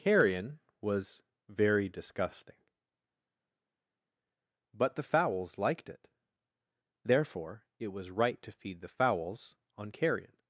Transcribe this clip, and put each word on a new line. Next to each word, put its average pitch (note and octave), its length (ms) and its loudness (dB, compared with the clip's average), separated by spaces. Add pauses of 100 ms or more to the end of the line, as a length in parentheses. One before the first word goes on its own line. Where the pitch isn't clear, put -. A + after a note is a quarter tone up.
Carrion C3+ 560 4 (220)
was G2+ 400 -2 (260)
very G#2 400 2
disgusting, - 680 -6 (2250)
but B2+ 220 0
the D3 80 -6
fowls G#2 560 0
liked B2+ 300 -2
it; - 200 -20 (960)
therefore A2+ 640 -2 (120)
it A2 120 -6
was F#2+ 300 -8
right A#2+ 220 2
to - 120 -14
feed F2+ 280 -10
the E2+ 140 -16
fowls G#2 600 0 (200)
on G#2 140 -10
carrion. A2+ 480 -4 (120)